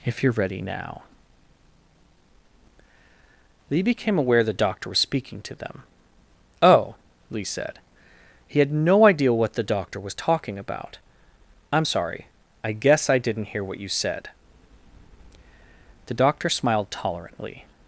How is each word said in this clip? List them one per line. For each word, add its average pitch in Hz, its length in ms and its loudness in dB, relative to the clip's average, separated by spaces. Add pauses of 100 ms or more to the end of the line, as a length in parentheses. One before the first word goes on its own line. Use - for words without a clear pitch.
If - 200 -4
you're 135 80 4
ready 98 300 -2
now." 92 420 -10 (2750)
Lee 156 120 0
became 214 360 0
aware 123 260 4
the 110 100 0
doctor 95 360 -2
was - 100 0
speaking - 440 -4
to 117 120 -12
them. - 280 -14 (800)
"Oh," 139 340 6 (340)
Lee 110 140 -6
said. - 360 -8 (680)
He 143 120 2
had 143 140 4
no 175 320 6
idea 143 260 6
what 113 240 0
the 113 80 -2
doctor 101 360 -4
was 98 140 -10
talking 156 460 -2
about. - 400 -12 (720)
"I'm 160 140 2
sorry, - 440 -4 (360)
I 110 100 -4
guess 135 360 4
I 131 100 4
didn't 110 300 -4
hear 104 140 -6
what 95 160 -8
you 98 100 -10
said" - 400 -6 (1800)
The - 80 -8
doctor 139 340 0
smiled 110 400 -2
tolerantly. - 800 -10 (200)